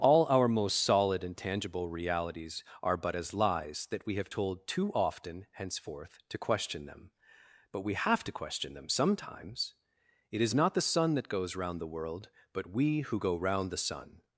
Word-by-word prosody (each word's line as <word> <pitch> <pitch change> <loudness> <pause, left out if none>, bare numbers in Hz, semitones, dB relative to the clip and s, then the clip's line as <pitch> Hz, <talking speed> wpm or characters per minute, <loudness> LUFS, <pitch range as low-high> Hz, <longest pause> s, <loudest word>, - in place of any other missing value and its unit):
All 155 +4 +9
our 130 -2 +7
most 105 -4 +3
solid 100 -2 +5
and 90 -1 -7
tangible 95 -2 -3
realities 85 -1 -3 0.2
are - - +2
but - - -3
as 85 +2 -5
lies 85 -8 +1
that - - -4
we 105 - -3
have 100 -2 -4
told 95 -2 -3
too 200 - -1
often 90 +5 -2
henceforth 95 -2 -8
to - - -7
question 75 - -1
them. 70 - -17 0.6
But 100 - -4
we 100 0 -2
have 230 - +3
to - - -6
question - - -5
them - - -15
sometimes. 200 +1 0 0.6
It - - -3
is 115 0 +3
not 180 +7 +5
the 185 - +4
sun 165 -2 +4
that 130 - -1
goes 90 0 -3
round 90 -2 -4
the 80 - -5
world 80 +4 -7 0.2
but 85 - -6
we 150 +7 +2
who 120 -6 -3
go 90 - 0
round 95 +1 0
the - - -5
sun. - - -3
95 Hz, 190 wpm, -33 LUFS, 85-120 Hz, 0.6 s, All